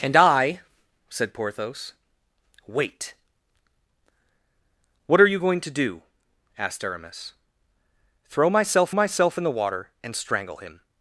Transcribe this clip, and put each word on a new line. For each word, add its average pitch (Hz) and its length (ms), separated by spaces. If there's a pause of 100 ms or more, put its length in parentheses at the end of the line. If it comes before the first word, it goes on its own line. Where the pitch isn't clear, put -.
"And 135 140
I," 156 460 (480)
said 110 240
Porthos. 110 600 (720)
"Wait." - 460 (1900)
"What 175 160
are 202 60
you 196 120
going 180 220
to 156 100
do?" 123 320 (540)
asked 98 260
Aramis. 85 520 (920)
"Throw 151 200
myself 196 460
myself 190 480
in 175 60
the 165 60
water 98 420 (120)
and 117 120
strangle 98 420
him." 80 240 (180)